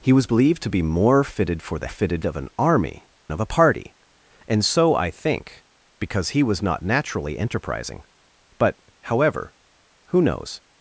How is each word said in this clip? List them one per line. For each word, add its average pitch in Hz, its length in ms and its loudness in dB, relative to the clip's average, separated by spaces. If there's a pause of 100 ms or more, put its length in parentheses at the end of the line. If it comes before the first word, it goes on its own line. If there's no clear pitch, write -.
He 131 100 2
was 131 140 6
believed 135 380 2
to 113 60 -4
be 92 120 0
more 98 420 4
fitted 85 380 -2
for - 160 -8
the - 100 -8
fitted 85 400 -4
of 80 120 -4
an 69 100 -8 (100)
army 127 520 0 (220)
of - 80 -6
a 110 60 -2
party, - 500 0 (520)
and 107 180 2
so 165 300 2
I 87 160 0
think, - 520 -6 (360)
because 92 320 -4
he 143 120 2
was 104 180 0
not 87 220 -2
naturally 82 560 -4
enterprising; 60 640 -6 (560)
but, 110 180 2 (260)
however, 135 500 -2 (540)
who 180 140 2
knows? - 400 -2 (200)